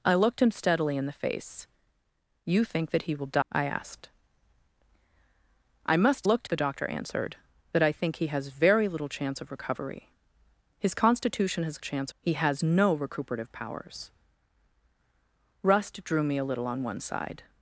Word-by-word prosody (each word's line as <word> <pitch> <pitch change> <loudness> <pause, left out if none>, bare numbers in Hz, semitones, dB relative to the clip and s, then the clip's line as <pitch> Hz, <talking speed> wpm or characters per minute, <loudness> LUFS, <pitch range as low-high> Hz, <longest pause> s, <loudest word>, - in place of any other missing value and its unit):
I 180 - +6
looked 220 +8 +3
him 245 -3 +7
steadily 165 -8 +1
in 135 - -1
the 140 - -4
face. 145 - -3 0.8
"You 190 +7 +3
think 160 -7 -3
that 165 - +1
he 160 - -2
will?" 140 -1 -1
I - - +1
asked. 140 - -6 1.7
"I 160 - +4
must 240 +2 +4
looked," 220 +4 +2
the 170 - 0
doctor 140 -2 -1
answered, - - -4 0.4
"that 165 - +3
I 155 -1 +6
think 160 +1 -3
he 165 - -1
has 140 -2 -3
very 190 +10 +5
little 160 -5 -5
chance 135 -1 -5
of - - -12
recovery. - - -7 0.7
His 195 -2 +1
constitution 220 -6 +2
has 155 -2 -4
chance. 135 -1 -5
He 170 - 0
has 145 -2 +1
no 175 +3 +5
recuperative 135 -5 -5
powers." - - -8 1.5
Rust 200 0 +3
drew 155 -2 +1
me 145 -1 0
a 135 - 0
little 125 -2 -3
on 125 +2 -3
one 120 - -5
side. - - -6
160 Hz, 160 wpm, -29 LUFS, 140-190 Hz, 1.7 s, him